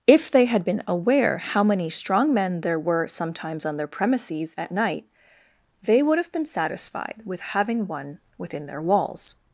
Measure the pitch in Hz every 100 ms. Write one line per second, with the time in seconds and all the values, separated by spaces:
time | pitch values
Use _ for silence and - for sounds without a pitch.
0 | - 311 - 262 247 233 175 208 - 175
1 | 185 277 - 147 - 208 208 196 165 -
2 | - 196 302 233 185 175 170 165 160 165
3 | 160 - 165 165 160 160 156 147 147 -
4 | 208 262 - 156 160 - 170 185 220 151
5 | - _ _ _ _ _ _ _ - 233
6 | 294 311 349 330 302 185 156 - - -
7 | - - 220 180 - 196 208 233 196 147
8 | 143 160 _ - 175 147 143 139 165 196
9 | - - - - _